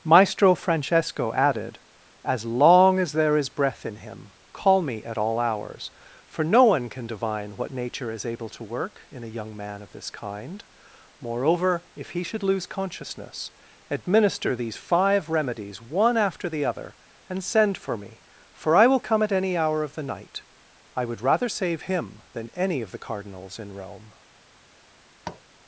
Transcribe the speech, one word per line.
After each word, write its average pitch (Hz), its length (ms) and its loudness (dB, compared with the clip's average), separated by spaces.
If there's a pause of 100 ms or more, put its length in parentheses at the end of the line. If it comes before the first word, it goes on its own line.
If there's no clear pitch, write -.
Maestro 185 520 6
Francesco 160 760 0
added: 123 440 0 (480)
"As 127 180 0
long 175 540 6
as 175 140 -2
there 151 260 2
is 143 120 -2
breath - 360 -2
in 107 120 -6
him, 104 340 -14 (200)
call 190 300 4
me 127 220 -4
at 117 140 -6
all 113 220 0
hours; 113 520 -4 (360)
for - 160 -4
no 202 200 6
one 147 260 4
can 123 160 -8
divine 107 500 -4
what 117 160 -6
Nature 123 380 -6
is 110 160 -8
able 117 240 -6
to - 140 -14
work 123 380 -8 (100)
in 127 120 -12
a 113 120 -10
young 107 200 -8
man 104 280 -10
of 98 80 -18
this - 180 -12
kind; 117 540 -10 (560)
moreover, 165 640 0 (120)
if 147 160 -12
he 180 120 -4
should 190 180 -6
lose 196 240 0
consciousness, - 840 -10 (400)
administer 180 640 2
these 113 200 -6
five 190 540 2
remedies 117 540 -4
one 202 340 2
after 196 320 -2
the 151 160 -2
other, 113 300 -4 (340)
and 185 140 -4
send 208 340 2
for - 180 -4
me, 104 280 -14 (280)
for - 240 2
I 214 120 8
will 262 120 4
come 220 220 0
at 214 100 0
any 190 240 0
hour 156 280 0
of 151 100 -6
the 151 100 -6
night; 110 380 -8 (540)
I 127 100 0
would 113 160 -6
rather 160 280 2
save 170 340 -4
him 110 400 -4 (100)
than 113 220 -8
any 180 260 0
of 101 100 -6
the 113 80 -10
cardinals 98 600 -10
in 101 120 -10
Rome." 98 440 -14 (1500)